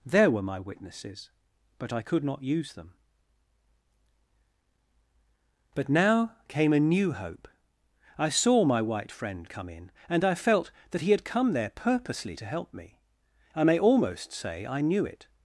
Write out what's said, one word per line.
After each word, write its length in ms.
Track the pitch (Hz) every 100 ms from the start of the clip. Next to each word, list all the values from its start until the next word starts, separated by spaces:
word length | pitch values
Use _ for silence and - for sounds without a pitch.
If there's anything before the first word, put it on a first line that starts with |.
There 260 | - 190 208
were 100 | 107
my 180 | 95 95
witnesses, 680 | 95 - 95 - 107 95 - _ _ _ _ _
but 160 | 123
I 100 | 117
could 220 | - 170
not 200 | 143 135
use 280 | 135 160 151
them. 200 | - 85 _ _ _ _ _ _ _ _ _ _ _ _ _ _ _ _ _ _ _ _ _ _ _ _ _ _ _ _
But 160 | - 135
now 420 | 151 196 226 226 _ -
came 240 | 151 156
a 80 | 147
new 320 | 151 180 190
hope. 360 | 104 90 - - _ _ _ _ _ _ -
I 120 | 151
saw 340 | - 233 247
my 180 | 160 120
white 300 | 110 107 104
friend 360 | - 110 90 82
come 220 | - 90
in, 220 | 82 90 _ -
and 160 | 170
I 100 | 190
felt 380 | 180 - 208 - - -
that 100 | 170
he 100 | 170
had 120 | 202
come 300 | - 233 254
there 180 | 139 107
purposely 640 | - 233 247 247 - 104 85
to 100 | 107
help 260 | 160 175
me. 280 | 95 85 _ _ _ _ _ _
I 100 | 160
may 140 | 160 165
almost 540 | 202 262 113 87 -
say 340 | - 98 85 117
I 160 | 135
knew 220 | 151 196
it. 260 | 151 - - _